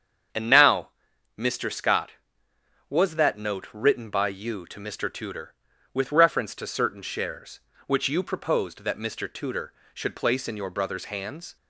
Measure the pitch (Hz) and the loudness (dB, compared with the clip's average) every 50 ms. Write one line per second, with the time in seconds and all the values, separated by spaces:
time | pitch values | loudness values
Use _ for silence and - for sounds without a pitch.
0 | _ _ _ _ _ _ _ 110 110 113 131 147 147 131 104 90 85 - _ _ | _ _ _ _ _ _ _ -4 2 6 8 10 10 8 6 4 -2 -10 _ _
1 | _ _ _ _ _ _ _ - 117 123 - - - 110 - - - 113 101 90 | _ _ _ _ _ _ _ -2 -2 0 0 0 -6 -6 -6 -2 2 2 2 2
2 | 80 - - _ _ _ _ _ _ _ _ _ _ _ _ _ _ _ 139 156 | 0 -4 -18 _ _ _ _ _ _ _ _ _ _ _ _ _ _ _ 2 2
3 | 190 175 160 156 151 139 - 104 107 107 101 95 90 - - 107 117 139 135 123 | 2 2 2 2 2 2 2 0 -4 -4 -4 -4 -6 -10 -10 2 4 4 4 4
4 | 117 107 98 98 101 101 98 95 104 117 113 98 87 - - 104 101 107 - - | -4 -2 0 0 0 0 -2 -6 -6 -6 -6 -6 -8 -12 -14 -10 -10 -10 -6 -4
5 | - 95 - - 113 101 87 85 80 - _ _ _ _ _ _ _ _ _ 127 | -6 -6 -4 -6 -8 -8 -8 -8 -12 -12 _ _ _ _ _ _ _ _ _ -2
6 | 135 - 151 156 165 165 - 131 110 101 - - 107 - - - 123 110 107 101 | -2 2 6 6 6 6 6 -2 -4 -4 -8 -10 -10 -8 -2 -2 -2 -2 -2 -8
7 | 95 - - 113 98 87 80 - - - - - _ _ _ - - - 135 135 | -10 -8 -4 -4 -4 -4 -6 -10 -14 -18 -20 -20 _ _ _ -20 -2 0 0 0
8 | - - 143 175 185 - 190 - - - 156 120 98 90 - - 101 107 - - | 2 0 -2 -2 -2 -2 -6 -6 0 0 2 2 0 -2 -8 -6 -4 -4 -4 -2
9 | 110 113 - - 104 92 _ - - 135 107 90 76 - _ _ _ _ _ - | -6 -8 -6 -6 -8 -8 _ -6 -6 -4 -4 -4 -6 -6 _ _ _ _ _ -6
10 | - 123 - - - 120 127 131 - - 110 104 101 95 90 101 98 92 95 92 | -6 -6 -4 0 0 0 2 2 -2 -6 -4 -4 -6 -4 0 -2 -2 0 -2 -6
11 | - - 104 101 98 104 131 165 175 - - _ _ | -6 -8 -8 -8 -6 -8 -10 -10 -14 -16 -18 _ _